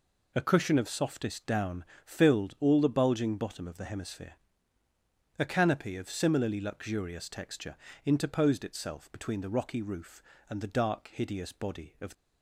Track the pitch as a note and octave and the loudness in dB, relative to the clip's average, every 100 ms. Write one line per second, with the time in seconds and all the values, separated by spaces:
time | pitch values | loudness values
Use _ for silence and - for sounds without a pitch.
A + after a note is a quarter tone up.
0 | _ _ _ B2+ - F3+ - D3 A2 - | _ _ _ -4 4 2 6 2 2 -2
1 | C3+ - G#2+ - - A2 F#2+ F2+ - - | -4 -4 -8 -8 -2 -2 -2 -6 -12 -20
2 | - - D#3+ A#2 G2 - C#3+ D3+ D3 B2 | -20 6 8 8 2 2 4 6 6 4
3 | C3 A2+ A2+ G#2 A2 - F2+ F2 F#2 G2+ | 4 4 0 -2 -4 -6 -12 -10 -8 -6
4 | F2+ - E2+ - _ _ _ _ _ _ | -8 -12 -16 -18 _ _ _ _ _ _
5 | _ _ _ - D3 - F3 C#3 A2+ F#2 | _ _ _ -6 -2 4 4 2 -4 -8
6 | F#2 - E3 D3+ A#2 G#2 G2+ - G#2+ G#2+ | -10 0 2 2 2 -2 -6 -8 -4 -4
7 | F2+ E2+ - - - - D2+ C#2+ - - | -4 -8 -10 -12 -12 -12 -14 -14 -20 -8
8 | - C#3+ C#3+ - D3+ B2+ F#2+ - F#2 D2 | 0 0 0 2 2 2 -4 -8 -8 -10
9 | - - - G#2+ F#2+ A#2 - A#2+ G2+ F#2 | -14 -12 -6 -4 -2 -4 -4 -8 -6 -8
10 | E2 - _ - _ G#2 G2+ B2 A2+ G#2 | -10 -20 _ -20 _ -8 -2 0 0 -2
11 | - - A2+ G2 F2 - G2+ F2 D2+ _ | -8 -6 -4 -4 -8 -6 -8 -6 -14 _
12 | G2 - _ _ | -14 -14 _ _